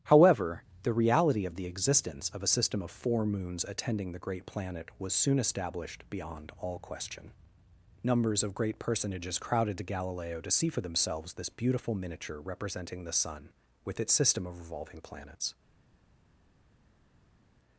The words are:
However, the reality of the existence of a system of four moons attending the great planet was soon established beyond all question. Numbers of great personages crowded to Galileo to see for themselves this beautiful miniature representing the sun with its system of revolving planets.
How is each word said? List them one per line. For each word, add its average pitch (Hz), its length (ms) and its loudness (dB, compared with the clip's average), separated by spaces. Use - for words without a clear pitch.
However, 139 580 8
the 123 100 2
reality 113 520 6
of 87 100 -6
the 90 120 -6
existence 95 640 0
of 98 100 -8
a 95 60 0
system - 340 2
of 90 80 -6
four 117 360 0
moons 90 380 -2
attending 98 500 -4
the 87 60 -8
great 92 260 -6
planet 92 520 -6
was 95 160 -4
soon 139 240 2
established 87 720 -4
beyond 80 480 -8
all 90 220 -6
question. - 540 -10
Numbers 113 380 4
of 101 140 -2
great 110 240 -2
personages 92 580 -2
crowded 110 400 0
to 101 60 -6
Galileo 90 580 -4
to - 80 -8
see - 200 2
for 135 120 -2
themselves 85 520 -2
this - 160 -8
beautiful 123 440 -2
miniature 87 460 -6
representing 90 640 -6
the 82 100 -6
sun 76 360 -4
with 98 140 -4
its 113 140 0
system 104 340 2
of 87 100 -10
revolving 82 440 -10
planets. 71 520 -10